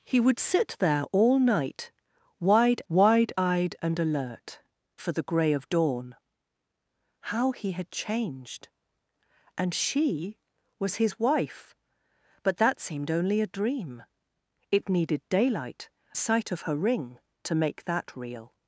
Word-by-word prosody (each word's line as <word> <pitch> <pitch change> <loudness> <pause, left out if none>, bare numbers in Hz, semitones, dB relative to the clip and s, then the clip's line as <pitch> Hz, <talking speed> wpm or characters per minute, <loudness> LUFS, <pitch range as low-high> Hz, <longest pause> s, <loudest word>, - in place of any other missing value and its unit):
He 255 - +2
would 255 +1 +4
sit 375 +5 +1
there 150 -6 +2
all 230 +7 +5
night, 215 - +1 0.5
wide 225 +6 +5
wide 215 +6 +5
eyed 180 -1 +1
and 165 0 -1
alert, 145 -7 -3 0.4
for - - -4
the - - -3
gray 165 -2 +2
of 140 -2 -3
dawn. 130 -8 0 1.2
How 250 +4 +1
he 200 -6 -5
had 180 0 -7
changed! 195 - -5 0.9
And 180 -2 -2
she 215 - 0 0.4
was 195 +2 -3
his 220 -4 +1
wife! 260 +7 -1 0.7
But 190 -2 0
that 225 +4 +3
seemed 145 -2 -6
only 185 +6 +1
a 215 - -2
dream. 200 - -4 0.7
It 200 +1 +2
needed 170 -5 +1
daylight 230 +7 -1 0.3
sight 225 -2 0
of 175 - -4
her 155 -4 -2
ring 150 - -2 0.2
to 165 - -2
make 155 -2 -1
that 175 -4 -4
real. 120 -2 -11
185 Hz, 135 wpm, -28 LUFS, 155-225 Hz, 1.2 s, all